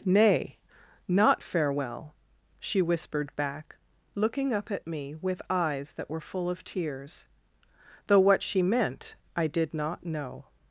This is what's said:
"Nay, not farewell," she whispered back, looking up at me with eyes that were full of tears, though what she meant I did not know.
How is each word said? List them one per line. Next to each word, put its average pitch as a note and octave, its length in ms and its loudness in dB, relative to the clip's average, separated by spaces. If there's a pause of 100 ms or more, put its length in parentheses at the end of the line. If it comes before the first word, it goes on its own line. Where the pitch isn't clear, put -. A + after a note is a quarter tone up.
"Nay, F#3+ 540 4 (500)
not F#3+ 360 4
farewell," C#3+ 720 -4 (440)
she - 220 -2
whispered D#3+ 540 -2
back, D3 400 -6 (400)
looking B3 360 -2
up G3+ 200 -4
at - 160 -6
me D3+ 280 -6
with F3+ 340 -4
eyes D#3 440 -2
that - 160 -10
were D#3+ 100 -6
full F3+ 300 -4
of F3+ 140 -6
tears, C#3+ 640 -8 (800)
though G3+ 120 8
what F#3+ 220 6
she - 220 0
meant F3+ 520 -2 (200)
I E3 120 0
did D#3+ 260 0
not D3+ 320 -6
know. C#3 400 -8 (240)